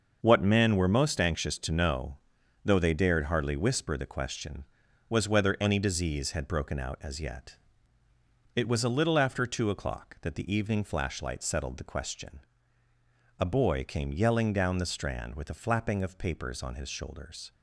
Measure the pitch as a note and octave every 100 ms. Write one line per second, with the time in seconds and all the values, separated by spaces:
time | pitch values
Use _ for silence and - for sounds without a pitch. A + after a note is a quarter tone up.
0 | _ _ A2 A#2 G2 A2 A2+ G2+ F2+ A2+
1 | D3+ - F2 D#2+ - - - D#2+ F2 C2
2 | C2+ C#2 _ _ _ _ - F#2+ E2+ D#2+
3 | F#2 E2+ D2 E2 C#2+ C#2+ G#2+ B2+ - C#2
4 | C2+ - C2+ - - C#2 C#2 _ _ _
5 | _ A2+ G2+ G#2 G2 - G#2 G2+ G2+ F2
6 | F2 D2 C#2 D#2+ C#2+ D#2+ C#2 C#2+ B1+ -
7 | C#2+ C#2 C#2+ A#1+ - - _ _ _ _
8 | _ _ _ _ _ - A2+ A#2+ B2 B2
9 | D#3+ D#3+ C3+ - B2 - G#2+ G2 - -
10 | - - - - - G#2 G2+ G#2+ G2+ D#2
11 | C2+ - C2 B1 - D#2+ C2+ C2 - C#2+
12 | - - - C#2+ _ _ _ _ _ _
13 | _ _ _ - F2+ C3 A2+ C#2 C2 D#2+
14 | C#2 D2 A2+ A#2 A2 G2+ F#2 F2+ F2 -
15 | C#2+ B1+ A#1 C#2+ - - A2+ A#2 A2+ G2+
16 | F#2 - G2 D#2 B1+ B1 C2 C2 C2+ -
17 | - - C#2+ - - _